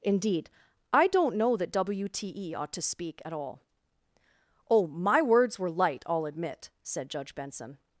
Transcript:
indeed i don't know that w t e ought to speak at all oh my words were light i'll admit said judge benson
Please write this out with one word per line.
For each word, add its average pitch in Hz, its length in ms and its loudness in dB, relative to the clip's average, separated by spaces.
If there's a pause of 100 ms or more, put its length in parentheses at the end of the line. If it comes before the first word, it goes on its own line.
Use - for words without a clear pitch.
indeed 196 480 0 (440)
i 302 140 6
don't 359 280 2
know 226 220 2
that 175 140 -2
w 196 360 -2
t 196 280 -8
e 180 180 -8
ought 135 200 -8
to 180 80 -8
speak - 420 -8
at 165 100 -10
all 139 280 -10 (1080)
oh 214 180 6
my 185 340 2
words 240 380 4
were 185 100 -2
light 165 360 0
i'll 165 200 -2
admit 151 440 -8 (140)
said - 260 -8
judge 139 260 -10
benson 139 420 -12 (240)